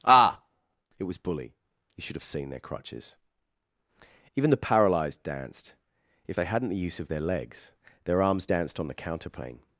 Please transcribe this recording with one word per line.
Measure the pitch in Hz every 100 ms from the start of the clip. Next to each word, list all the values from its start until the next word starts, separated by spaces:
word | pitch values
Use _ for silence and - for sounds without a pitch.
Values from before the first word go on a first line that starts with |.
"Ah! | - 127 110 - _ _ _ _ _ _
it |
was | 92 90
bully! | 90 78 60 _ _ _ _
You | -
should | -
have | 73
seen | - 76 69
their | 65
crutches! | - - - 58 - - _ _ _ _ _ _ _ _ - _ _
Even | - 147
the | 139
paralyzed | - 110 101 87 76 -
danced. | 80 69 64 - - _ _ _ _ _
If | -
they | 87
hadn't | 87 113 123
the | 95 87
use | -
of | 78
their | 78
legs, | 80 90 58 - - _ - _
their | - 90
arms | 98 98
danced | - 87 80 -
on | 76
the |
counterpane! | - 87 82 - - 64 62 _